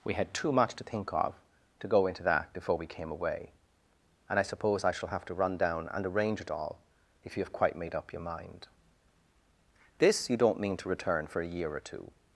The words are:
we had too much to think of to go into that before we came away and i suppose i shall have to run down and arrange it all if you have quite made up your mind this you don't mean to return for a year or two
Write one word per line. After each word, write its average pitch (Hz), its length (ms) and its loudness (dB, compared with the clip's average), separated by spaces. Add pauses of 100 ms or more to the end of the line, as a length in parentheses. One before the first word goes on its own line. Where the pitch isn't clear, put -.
we 101 100 -2
had 98 200 -2
too - 180 -2
much 127 240 4
to - 80 -12
think 101 300 -6
of - 220 0 (440)
to - 80 -8
go 98 200 6
into 92 160 -6
that 80 300 2
before 87 240 0
we 80 100 -8
came 80 240 -10
away 80 400 -4 (800)
and 101 100 4
i 98 40 4
suppose 101 400 0
i 92 80 4
shall 90 180 -6
have 98 160 -4
to - 80 -8
run 92 240 0
down 82 340 0
and 95 140 -4
arrange 104 360 0
it 92 100 -8
all 78 280 -6 (440)
if - 140 -10
you 98 60 -2
have - 100 -6
quite - 220 2
made 85 200 -6
up 78 160 -6
your 85 100 -8
mind 85 460 -10 (1300)
this - 300 4
you 123 40 4
don't 113 240 4
mean 101 160 -2
to 92 140 -8
return 85 380 0
for - 140 -2
a 85 60 -4
year 85 240 -4
or 71 80 -6
two - 320 -12 (240)